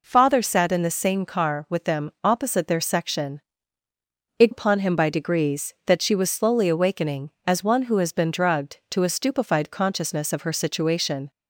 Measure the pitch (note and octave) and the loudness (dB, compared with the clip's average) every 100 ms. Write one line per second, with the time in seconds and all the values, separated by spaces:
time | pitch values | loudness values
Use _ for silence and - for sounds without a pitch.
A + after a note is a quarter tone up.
0 | _ B3 C4 C4 G#3 F#3+ F3 F3+ E3+ - | _ 4 6 4 2 0 2 0 0 0
1 | F#3+ F#3+ F3+ - D#3+ D3 D3+ E3+ - D#3 | -2 -2 -4 -2 -2 -2 -4 -4 -2 -2
2 | D3 _ G3+ A#3 C4 F#3 E3 E3 - F3+ | -4 _ 0 0 0 -2 0 -2 0 -2
3 | - - C#3+ C#3+ _ _ _ _ _ _ | -2 -6 -6 -10 _ _ _ _ _ _
4 | _ _ _ _ A#3 - G#3+ G3+ F#3+ E3 | _ _ _ _ 4 4 0 0 0 0
5 | D#3 D#3 D3 E3+ D3 C#3+ - _ - F3+ | 0 -2 -2 0 0 -2 -8 _ 0 0
6 | - G3+ F#3 - A3 A#3+ F#3 D#3+ F3+ - | 2 0 0 0 0 2 2 2 0 0
7 | D3+ C#3 C#3+ _ - F3+ G3+ B3+ B3 G#3 | -4 -4 -10 _ -2 0 2 0 2 0
8 | E3+ - E3 E3 F3+ D#3 C#3+ - _ - | 0 0 -2 0 0 0 -4 -14 _ -2
9 | F3+ - C4+ C4+ A#3 A3+ - - G3 G3 | 0 0 -2 -2 0 0 0 -2 -2 -2
10 | E3 D3+ D3+ D3 E3 D#3+ D#3+ - D#3+ E3+ | -4 -4 -4 -4 -4 -4 -4 -2 -2 0
11 | - C#3 C#3 _ | -2 -4 -8 _